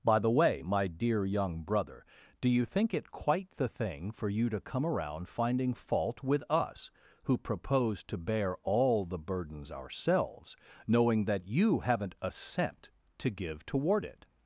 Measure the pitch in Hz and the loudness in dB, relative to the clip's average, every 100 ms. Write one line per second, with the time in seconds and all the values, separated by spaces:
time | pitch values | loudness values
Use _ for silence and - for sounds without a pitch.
0 | - 110 110 123 165 78 78 101 98 82 | 4 4 4 6 4 2 0 0 0 0
1 | 117 110 98 101 95 82 78 104 - - | 0 2 2 2 0 -2 0 0 0 -10
2 | - - - _ 123 123 120 196 220 165 | -20 -20 -20 _ 2 2 2 0 0 -2
3 | - - - 170 185 - 127 - 104 73 | -6 -4 0 0 -2 -4 -4 -2 -4 -4
4 | 92 - 104 104 117 101 - 131 156 117 | -8 -4 -2 0 0 -2 -4 -4 -2 -2
5 | 76 78 90 - 117 127 127 120 - 95 | -4 -6 -8 -2 0 0 0 -4 -2 0
6 | 87 - 131 143 - 156 - - - _ | 0 -4 -2 -2 0 -2 -2 -8 -18 _
7 | - _ - 127 - 101 - 135 117 101 | -20 _ -2 -2 0 -6 0 0 0 -2
8 | - 95 82 110 98 - - 107 131 113 | -6 -6 -2 0 0 -2 -2 2 4 2
9 | 90 87 80 92 80 76 71 69 65 - | 0 -6 -4 -4 -4 -10 -10 -12 -12 -6
10 | - 180 - - - - - - - 117 | 0 2 0 -6 -20 -20 -20 -12 2 4
11 | 117 110 101 101 90 123 220 131 123 117 | 6 4 2 -2 0 2 4 2 2 0
12 | 98 - 92 - - - 160 - - _ | -2 -4 -8 -6 -8 -2 -2 -4 -20 _
13 | _ - 131 101 85 78 - 139 151 208 | _ -4 -4 -2 -6 -6 -4 -2 2 0
14 | 69 - - _ | -2 -12 -20 _